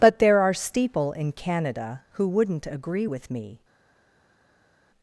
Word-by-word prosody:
But 225 -1 +9
there 210 -3 +7
are 190 0 +4
steeple 180 - -1
in 150 0 -4
Canada 135 -8 -4
who 200 - 0
wouldn't 190 -6 0
agree 165 +9 -4
with 130 - -6
me." 115 -2 -9
165 Hz, 130 wpm, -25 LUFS, 135-200 Hz, -, But